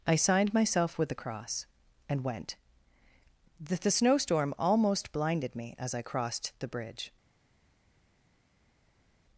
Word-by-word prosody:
I 165 - +6
signed 195 +5 +4
myself 185 -7 +3
with 160 -1 0
the - - -4
cross - - -6 0.4
and 140 -2 -1
went; 125 -4 -6 1.0
the 165 +3 -3
the 200 +4 +1
snowstorm 215 - +4
almost 200 +2 +3
blinded 155 -4 -2
me 115 0 -9
as 125 -1 -5
I 120 - -4
crossed 120 -1 -4
the 135 - -6
bridge. 115 -1 -8
160 Hz, 120 wpm, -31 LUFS, 125-195 Hz, 1.0 s, I